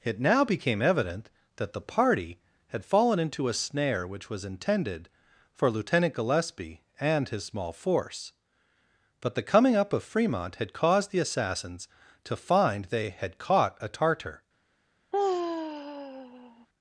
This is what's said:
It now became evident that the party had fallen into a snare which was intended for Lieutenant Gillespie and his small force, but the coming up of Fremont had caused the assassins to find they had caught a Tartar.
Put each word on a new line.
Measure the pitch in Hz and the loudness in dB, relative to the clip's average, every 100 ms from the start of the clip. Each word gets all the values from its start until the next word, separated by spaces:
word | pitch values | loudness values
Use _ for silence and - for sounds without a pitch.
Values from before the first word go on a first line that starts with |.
It | 120 101 | -4 0
now | 135 254 | 2 4
became | 277 170 135 104 | 4 0 0 2
evident | 139 175 92 87 - _ _ - | 2 2 -2 -6 -12 _ _ -8
that | 104 | -6
the | 104 | -6
party | - - 254 151 85 87 _ _ _ | -4 2 2 2 -2 -14 _ _ _
had | 117 | -10
fallen | - 196 240 196 | 2 2 4 2
into | 160 - 127 | -2 -2 -2
a | |
snare | 107 - 143 143 101 90 | -2 -4 -2 0 -2 -4
which | 98 - | -10 -8
was | 107 | -8
intended | 98 95 - 208 123 82 82 _ _ _ _ | -8 -6 0 0 0 -6 -12 _ _ _ _
for | - 135 | 0 2
Lieutenant | 110 - 170 175 | 2 0 2 2
Gillespie | 135 113 151 165 - 82 82 _ - | 0 0 0 0 -10 -12 -12 _ -4
and | 143 156 127 | 0 0 0
his | 107 | -4
small | - 107 85 | -6 -6 -6
force, | - 190 165 - - - _ _ _ _ _ _ _ _ _ | -4 0 0 -2 -12 -16 _ _ _ _ _ _ _ _ _
but | 120 | -4
the | - | -4
coming | - 208 262 | 4 6 8
up | 214 202 | 4 2
of | 120 | 0
Fremont | - 220 226 101 87 | 0 0 0 0 -4
had | - 110 | -6 -6
caused | - 165 196 190 | 0 4 4 2
the | 185 | -2
assassins | 156 - 101 92 92 90 - _ - _ | -2 -2 -2 -4 -6 -12 -16 _ -20 _
to | - 110 | -8 -6
find | - 180 170 101 | 2 4 4 0
they | 98 117 107 | -2 -2 -2
had | - 95 - | -6 -8 -8
caught | - 185 107 - | 2 4 4 -2
a | 110 | -12
Tartar. | - 160 160 - - _ _ _ _ _ _ _ 392 392 359 339 330 311 294 285 285 277 262 254 247 247 233 233 _ | 0 0 0 -6 -14 _ _ _ _ _ _ _ -2 0 0 -4 -6 -8 -10 -12 -14 -14 -14 -18 -20 -20 -20 -20 _